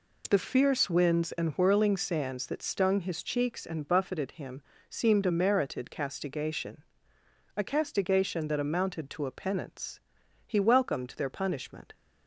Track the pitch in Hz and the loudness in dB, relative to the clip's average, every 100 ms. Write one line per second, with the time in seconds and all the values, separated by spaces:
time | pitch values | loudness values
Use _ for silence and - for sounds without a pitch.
0 | _ _ - 190 - 254 277 269 - 170 | _ _ 0 0 4 2 2 2 2 4
1 | 175 170 170 - 165 - 185 208 208 196 | 4 4 0 -2 -2 2 4 4 4 2
2 | - 160 131 127 - - - - 190 196 | 0 -2 -2 -4 -6 -6 -6 0 2 2
3 | 175 170 - 247 247 - - 160 147 180 | 0 -6 -4 0 -2 -4 -6 -6 2 2
4 | 185 160 139 - 135 131 _ _ _ - | 2 -4 -4 -6 -10 -10 _ _ _ 0
5 | 226 208 180 170 185 202 139 - 127 - | 4 4 4 2 2 2 0 -4 -8 -6
6 | 143 - 143 147 156 156 - 113 _ _ | -6 -6 -8 -4 -4 -4 -8 -12 _ _
7 | _ _ _ _ _ - 202 294 302 - | _ _ _ _ _ -6 -2 0 0 -2
8 | 180 190 190 170 151 147 143 170 190 170 | 2 2 2 -2 -2 0 0 0 -2 -4
9 | 139 - 139 - 185 196 113 - - - | -8 -4 -6 -4 -2 -2 -4 -10 -14 -14
10 | _ _ _ _ _ 208 196 254 254 135 | _ _ _ _ _ 2 4 4 4 -2
11 | 123 - 139 - 190 151 - - - - | -4 -4 -4 -2 -2 -2 -6 -14 -18 -20
12 | _ _ | _ _